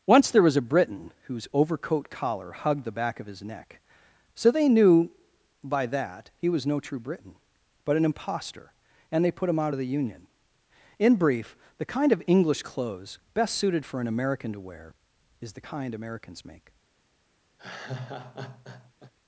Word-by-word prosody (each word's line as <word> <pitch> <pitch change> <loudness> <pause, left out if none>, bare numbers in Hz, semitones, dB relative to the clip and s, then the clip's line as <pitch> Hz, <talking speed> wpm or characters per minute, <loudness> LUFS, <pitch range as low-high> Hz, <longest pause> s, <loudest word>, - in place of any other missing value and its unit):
Once 260 +7 +8
there 230 - +8
was 155 -4 +5
a - - +4
Briton 115 - 0
whose 120 -4 -8
overcoat 155 0 0
collar - - -6
hugged 145 -3 -2
the 115 - -6
back 115 +2 -4
of - - -12
his 100 -1 -14
neck; 110 0 -15 0.5
so 230 - +5
they 300 +4 +3
knew 190 -9 +7 0.5
by 140 -1 -1
that 135 +2 -6
he 175 - -1
was 160 -6 -1
no 145 0 0
true 140 -1 -9
Briton, 115 - -11 0.5
but 145 - +1
an 160 +1 +3
impostor 155 -2 -6 0.4
and 160 +1 +2
they 175 - +3
put 185 +2 -4
him 165 -3 +1
out 150 -2 -1
of 135 - -4
the 130 - -4
union. 130 -5 -4 0.7
In 235 +3 +6
brief, 130 - 0 0.2
the - - -4
kind 275 0 +2
of 185 - -2
English 175 -5 +4
clothes 100 -7 -8
best 225 -1 0
suited 170 -8 0
for 130 - -8
an 120 - -3
American 125 0 -3
to 100 - -13
wear 80 -4 -17 0.5
is 120 -2 -12
the - - -18
kind 130 -6 -9
Americans 110 -6 -12
make. - - -22
140 Hz, 170 wpm, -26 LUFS, 115-170 Hz, 0.7 s, Once